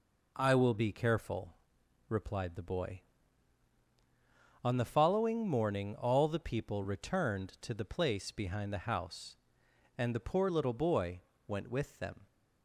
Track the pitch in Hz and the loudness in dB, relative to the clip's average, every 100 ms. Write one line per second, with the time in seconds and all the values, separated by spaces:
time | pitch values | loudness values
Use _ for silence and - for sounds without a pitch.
0 | _ _ _ - 135 131 127 107 113 - | _ _ _ 0 4 6 6 4 0 2
1 | 117 110 - 95 - - _ _ _ _ | 2 2 0 -8 -8 -20 _ _ _ _
2 | _ 110 - 101 90 87 85 92 92 92 | _ -4 -2 -4 -4 -6 -4 -4 -4 -10
3 | _ _ _ _ _ _ _ _ _ _ | _ _ _ _ _ _ _ _ _ _
4 | _ _ _ _ _ _ 123 127 117 151 | _ _ _ _ _ _ 0 0 2 6
5 | 160 208 226 226 214 131 107 101 101 - | 6 6 0 0 0 2 2 0 -4 -4
6 | 120 131 151 160 - 113 - 104 98 101 | 2 4 4 0 -2 -4 -2 -4 -2 -6
7 | - 190 143 98 95 - - 110 104 - | -2 -2 0 -2 -6 -12 -10 -8 -6 -2
8 | 160 101 - - 98 104 101 101 120 101 | 0 0 -6 -6 -4 -4 -4 -6 -2 -4
9 | 85 - - - _ _ _ _ _ - | -4 -12 -16 -20 _ _ _ _ _ -4
10 | 120 113 - 185 190 165 131 117 165 135 | -2 -2 -2 0 2 2 0 0 2 2
11 | 87 90 _ _ - 101 98 123 143 - | 0 -8 _ _ -6 -6 -4 -6 -6 -8
12 | 92 95 - _ _ _ | -10 -10 -20 _ _ _